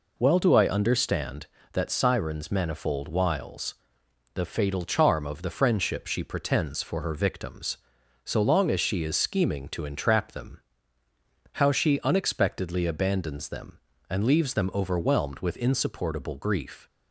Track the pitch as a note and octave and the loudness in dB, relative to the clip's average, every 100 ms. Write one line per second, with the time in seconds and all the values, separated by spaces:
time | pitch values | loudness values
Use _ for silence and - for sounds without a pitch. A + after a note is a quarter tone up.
0 | _ _ B2+ F3 F3+ B2 G2 G#2 G#2 B2 | _ _ 4 4 6 6 6 4 2 2
1 | - F2+ C#2 C#2 - _ _ - F2+ - | 2 -2 -2 -8 -12 _ _ -4 -2 0
2 | B2+ B2 D#2+ D#2 - G2+ E2+ D2+ - C#2+ | 2 2 0 -4 -2 -2 0 -2 -2 -2
3 | C#2+ E2+ F2+ D2 - - - - _ _ | -2 0 2 0 -6 -10 -12 -12 _ _
4 | _ _ _ - F2 - G2+ F2+ E2+ - | _ _ _ -6 -4 0 0 0 -2 4
5 | D3+ D#2 D2 D2+ F2+ - C3 G#2+ - D2 | 4 4 -2 -4 -6 2 2 2 0 -4
6 | - - E2 - - B2 D#2 C#2+ - E2 | -6 -6 -4 -6 0 0 0 -6 -6 -4
7 | E2+ D2+ G2 - - - - - _ _ | -4 0 -2 -2 -12 -10 -10 -10 _ _
8 | _ _ - A2 G#2+ E3+ F3+ F#2 - F#2+ | _ _ -4 0 4 4 2 0 0 -2
9 | D#2 - - F#3+ D3+ D2 C#2 - D2 D2 | -2 -2 -2 0 0 -2 -6 -8 -6 -2
10 | - A2 - C#2 A1+ - _ _ _ _ | 2 2 0 -12 -12 -18 _ _ _ _
11 | _ _ _ _ _ - C#3+ C#3 D#3 C#3+ | _ _ _ _ _ 0 2 2 2 2
12 | C3 F3+ - - F#2+ - F2+ F2+ E2+ D#2 | 2 0 0 0 0 0 -2 0 0 0
13 | F#2+ G2 D#2+ C#2+ - A1+ G#1 - _ _ | 0 0 -2 -8 -8 -10 -10 -18 _ _
14 | _ F#2+ A2+ D#3 C#3+ - F#2 G2+ F#2+ F2+ | _ 0 4 4 2 0 0 0 0 0
15 | A#2+ C3+ D2 C#2 F2+ - A#2+ C3+ - - | 2 2 0 -2 -4 0 0 0 -2 -2
16 | E2 D2+ C#2+ C#2 G#2 G2 C2 - - _ | -4 -2 -6 -4 -2 -2 -2 -14 -20 _
17 | _ | _